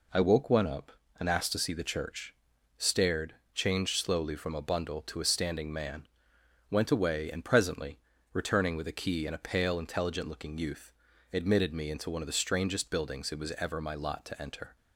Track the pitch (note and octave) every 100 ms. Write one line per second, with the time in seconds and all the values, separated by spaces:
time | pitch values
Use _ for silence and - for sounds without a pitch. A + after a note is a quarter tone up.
0 | _ F#2 F2+ A#2 - A#2 F#2 C2+ - -
1 | _ - F2 E2+ - - - E2 - -
2 | C#2+ - - _ _ _ _ _ - -
3 | F#2 D#2+ D#2+ - _ - G2+ F#2 F#2+ -
4 | - F2 D2+ D2+ D#2+ D#2 D2 F2 D#2+ D2+
5 | - E2+ D#2+ - F2 E2 D#2 D#2 D2 D2
6 | - _ _ _ _ _ _ G2+ A2 B2+
7 | F2 D#2 D#2+ E2+ - B2 F2 - C#2+ -
8 | _ _ _ F#2+ - G#2 F2+ D#2+ D#2+ -
9 | - E2+ D2+ D2+ - F#2 F2+ F2 E2 -
10 | F2 E2+ D2+ D2+ D2+ D#2 D#2+ C#2 - _
11 | _ _ _ F#2 F2 G#2 F2+ D#2 D2+ D2+
12 | - E2 D2+ - - F#2 F#2+ F#2+ - F2
13 | D2 C2+ - D2+ D2+ E2 F2 D#2 D2+ D2+
14 | D2+ D2 - - D2 - - _ _